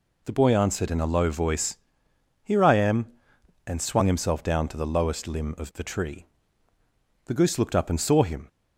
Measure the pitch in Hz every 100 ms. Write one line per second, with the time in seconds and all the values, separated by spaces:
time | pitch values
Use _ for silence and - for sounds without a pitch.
0 | _ _ - 117 131 110 101 - 90 85
1 | 80 85 85 78 82 78 - - _ _
2 | _ _ _ _ - 208 180 110 104 113
3 | 113 _ _ _ _ _ - 85 - 120
4 | 95 90 - 82 - 80 78 76 78 82
5 | 82 78 - 78 76 78 80 - - -
6 | 80 71 - _ _ _ _ _ _ _
7 | _ _ - 123 170 - 110 95 - 82
8 | - 151 98 71 71 _ _